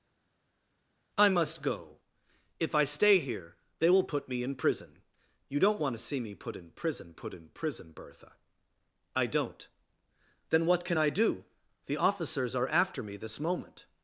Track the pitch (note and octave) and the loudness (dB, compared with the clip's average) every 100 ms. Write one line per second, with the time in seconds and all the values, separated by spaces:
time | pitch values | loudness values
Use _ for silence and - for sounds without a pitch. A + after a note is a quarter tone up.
0 | _ _ _ _ _ _ _ _ _ _ | _ _ _ _ _ _ _ _ _ _
1 | _ - G#3 F#3 D3+ - C#3 G2+ D#2+ - | _ 4 4 6 2 2 -2 -4 -8 -20
2 | _ _ _ _ _ _ D#3+ D3+ C#3+ - | _ _ _ _ _ _ 0 2 2 4
3 | G#3 G3 C#3 G#2+ E2+ _ _ _ E3 F#3 | 4 4 2 -6 -8 _ _ _ 4 4
4 | F#3 C#3+ - B2+ B2 C3+ D#3 B2 E2 D2 | 2 -4 -2 -4 -4 0 0 0 -8 -20
5 | _ _ _ _ _ C#3+ G3 G#3 C#3+ A2+ | _ _ _ _ _ 2 2 2 -2 -2
6 | - C#3 A2+ G2+ B2 G2+ E2 - E3 C#3+ | -2 -2 -4 -8 -8 -8 -12 -4 -4 -4
7 | F2 E2 A2+ F#2 D#2+ - D#3+ G#2+ E2 D#2+ | -10 -10 -10 -10 -16 -6 -6 -6 -12 -14
8 | D2+ - - _ _ _ _ _ _ _ | -16 -16 -20 _ _ _ _ _ _ _
9 | _ C3 B2 D3 B2 - - _ _ _ | _ -4 0 0 -2 -8 -20 _ _ _
10 | _ _ _ _ _ D#3+ E3 F3 F3 E3 | _ _ _ _ _ 2 4 2 2 2
11 | D3+ C#3+ A3 F#2 - _ _ _ - D#3 | 2 4 2 0 -8 _ _ _ -6 0
12 | F3 G3 E3 - B2+ B2 B2+ D#3 F#3 - | 0 2 0 0 0 -2 0 0 0 -4
13 | G#2+ G2+ A2 - D#3+ F3 G2 - - _ | -8 -8 -6 -4 -2 -4 -6 -18 -20 _